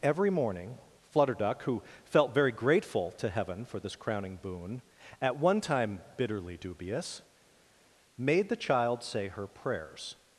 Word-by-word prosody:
Every 180 +8 +4
morning 105 - -2 0.2
Flutter - - +4
Duck, - - -1
who - - -1 0.2
felt 120 - +5
very 140 -2 +5
grateful 115 - +2
to - - -3
Heaven 115 - -4
for 120 - -8
this 100 -2 -8
crowning 100 -4 -4
boon, 95 +6 -9 0.4
at 130 +1 +2
one 185 +6 +5
time 120 - 0 0.2
bitterly 100 -8 -3
dubious, 90 -3 -6 1.0
made 155 - +4
the 235 - 0
child 120 - +2
say 110 -4 -3
her 100 0 -9
prayers. 100 - -6
120 Hz, 145 wpm, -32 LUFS, 100-145 Hz, 1.0 s, felt